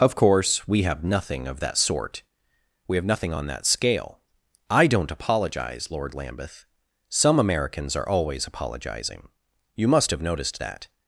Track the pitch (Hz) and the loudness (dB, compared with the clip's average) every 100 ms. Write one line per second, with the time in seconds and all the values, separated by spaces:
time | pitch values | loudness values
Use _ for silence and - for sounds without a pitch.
0 | 127 - 107 95 92 - - 104 90 73 | 2 6 6 6 4 -2 2 2 2 0
1 | 85 98 - 67 65 67 69 - - 65 | 0 -2 -2 -6 -6 -6 -4 0 0 -2
2 | - - _ _ _ _ _ _ - 92 | -4 -12 _ _ _ _ _ _ -2 0
3 | 92 107 90 80 71 62 - - 123 98 | 2 0 0 -4 -4 -4 -2 0 2 0
4 | 50 - _ _ _ _ _ 117 165 113 | -4 -18 _ _ _ _ _ 4 6 4
5 | 78 - - 110 92 - 62 62 - 78 | 0 -4 0 0 0 -4 -8 -8 -8 -6
6 | 71 69 67 60 71 - _ _ _ _ | -6 -8 -10 -10 -12 -14 _ _ _ _
7 | _ - 151 156 104 80 69 - 71 - | _ 0 4 4 4 2 -2 -6 -6 -4
8 | - 95 76 65 - - 64 62 64 53 | 0 0 0 -4 -8 -6 -8 -6 -8 -8
9 | 55 50 - _ _ _ _ - 113 151 | -8 -10 -18 _ _ _ _ 0 4 4
10 | - 80 85 80 65 - 53 50 - _ | 4 -2 -2 -2 -4 -6 -10 -10 -18 _